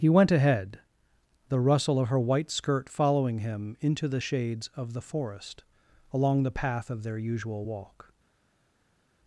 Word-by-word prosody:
He 155 - +6
went 185 +2 +8
ahead, 135 - +3 0.7
the 130 - +1
rustle 140 +1 +4
of 130 - +1
her 135 +3 +2
white 135 +5 +1
skirt 135 -3 -1
following 140 -5 +2
him 110 0 -7
into 150 +1 0
the 135 -2 -2
shades 115 -3 -3
of 120 -3 -7
the 125 - -6
forest, 120 -10 -8 0.5
along 135 0 +3
the 130 -3 -2
path 120 -5 -3
of 115 -4 -7
their 110 -1 -6
usual 110 -2 -5
walk. 105 -3 -11
130 Hz, 155 wpm, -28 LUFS, 115-140 Hz, 0.7 s, went